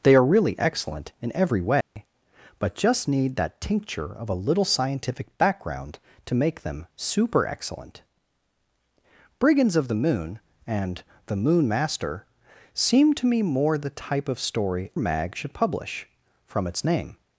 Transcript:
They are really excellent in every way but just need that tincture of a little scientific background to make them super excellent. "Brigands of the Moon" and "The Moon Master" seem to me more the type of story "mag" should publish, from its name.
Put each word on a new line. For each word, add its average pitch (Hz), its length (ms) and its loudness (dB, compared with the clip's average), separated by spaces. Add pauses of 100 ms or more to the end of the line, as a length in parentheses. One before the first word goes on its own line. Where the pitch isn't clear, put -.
They 135 120 8
are 131 100 8
really 165 320 2
excellent - 540 -4 (100)
in 117 140 -6
every 143 260 2
way 117 440 -2 (540)
but 101 160 -2
just 240 320 0
need 131 300 0
that 87 220 -2
tincture 196 560 -6
of 107 140 -10
a 95 60 0
little 143 300 0
scientific 131 720 -4
background 76 580 -2 (300)
to - 80 -2
make 147 260 0
them 76 240 -8 (100)
super - 520 0
excellent. - 560 -10 (1400)
"Brigands 269 360 4
of 147 120 2
the 120 80 0
Moon" 107 440 -2 (280)
and 98 360 -4 (220)
"The 104 120 -4
Moon 147 300 2
Master" 107 600 -4 (480)
seem 294 400 4
to - 100 -4
me 240 160 2
more 151 380 2
the 143 100 -6
type - 400 -4
of 127 100 -4
story 95 560 -2
"mag" 85 400 -2
should - 160 -10
publish, - 560 -4 (380)
from 98 200 -2
its - 160 -4
name. 143 360 -4 (220)